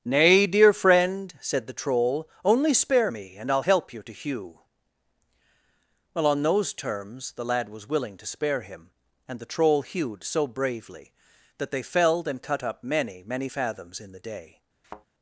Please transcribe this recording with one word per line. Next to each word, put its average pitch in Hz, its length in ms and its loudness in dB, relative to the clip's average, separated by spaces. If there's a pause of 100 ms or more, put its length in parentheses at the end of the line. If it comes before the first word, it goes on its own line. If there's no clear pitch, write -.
"Nay, 170 440 6
dear 208 260 6
friend!" 185 680 2
said 123 260 -4
the 127 60 -14
Troll, 131 540 -2 (160)
"only 262 300 4
spare 240 380 2
me, 98 280 -10
and 120 140 -6
I'll 135 120 2
help 170 340 2
you 110 80 -10
to 110 100 -14
hew." 104 480 -8 (1500)
Well, 160 120 0
on 143 160 4
those 175 320 0
terms 110 580 -8
the 120 140 -8
lad 120 240 -2
was 104 180 -14
willing 123 300 -4
to - 80 -18
spare 147 340 -2
him, 92 300 -16 (360)
and 123 140 -10
the 117 60 -12
Troll 156 360 2
hewed 127 400 -6
so 151 240 -2
bravely, 117 680 -6 (420)
that 139 160 -6
they 135 100 -4
felled 170 460 2
and 131 140 -6
cut 143 200 -4
up 120 220 -6
many, 120 400 -4
many 127 240 -6
fathoms 110 540 -6
in 98 140 -16
the 95 60 -16
day. 95 440 -12 (580)